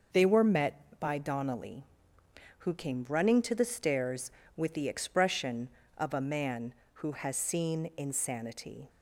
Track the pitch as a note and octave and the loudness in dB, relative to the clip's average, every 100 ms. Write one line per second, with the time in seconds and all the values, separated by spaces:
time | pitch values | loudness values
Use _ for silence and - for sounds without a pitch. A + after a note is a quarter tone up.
0 | _ F#3 F#3+ A3 A3 E3+ C#3+ - - - | _ 4 6 8 6 6 2 -4 -20 -6
1 | D3+ D3 D3 C#3 C#3 A#2 G#2 B2+ - _ | -4 -2 -2 -2 -2 -4 -8 -12 -16 _
2 | _ _ _ - - _ - E3+ D3+ B2+ | _ _ _ -20 -20 _ -6 -4 -4 -4
3 | B2 D3+ G3+ A#3+ A#3 A#3 A#3+ - D#3 C3+ | 0 2 4 4 2 0 0 0 0 0
4 | B2+ B2+ - - - - D#3+ D#3+ C3+ - | 0 -4 -8 -14 -18 -4 -4 -2 -4 -4
5 | - F#3 F#3 - C3 A#2+ B2 - _ - | 0 2 4 2 -4 -4 -6 -12 _ -6
6 | D#3 C#3+ C3+ D3+ C#3 A#2+ A#2+ - _ - | -4 -2 -2 -2 -2 -4 -8 -12 _ -8
7 | D#3 C#3 C#3 C3 - F3 E3 D#3+ E3 - | -8 -4 -4 -4 -2 -2 -2 -2 -4 -6
8 | C#3+ C3+ - A#2+ A#2 - - A#2+ C#3+ _ | -6 -4 -4 -4 -6 -10 -14 -14 -18 _